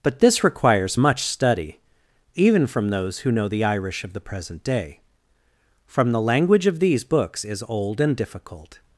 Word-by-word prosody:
But -, -, -1 dB
this 235 Hz, -1 st, +5 dB
requires 115 Hz, -, +2 dB
much 135 Hz, +2 st, +2 dB
study, 120 Hz, -, -1 dB, 0.5 s
even 195 Hz, -, +4 dB
from 110 Hz, -3 st, -3 dB
those 95 Hz, -2 st, -4 dB
who 130 Hz, -, -2 dB
know 110 Hz, -3 st, -1 dB
the 105 Hz, +2 st, -2 dB
Irish 100 Hz, -2 st, -3 dB
of 95 Hz, -, -13 dB
the -, -, -10 dB
present 85 Hz, -5 st, -12 dB
day; 115 Hz, -, -5 dB, 0.9 s
from 120 Hz, -2 st, 0 dB
the 115 Hz, -, 0 dB
language 175 Hz, -, +3 dB
of 180 Hz, -5 st, +1 dB
these 185 Hz, -1 st, +2 dB
books 155 Hz, -8 st, -2 dB
is 105 Hz, +1 st, -8 dB
old 105 Hz, -2 st, -5 dB
and 150 Hz, -2 st, +2 dB
difficult. 115 Hz, -3 st, -11 dB
115 Hz, 175 wpm, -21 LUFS, 100-145 Hz, 0.9 s, this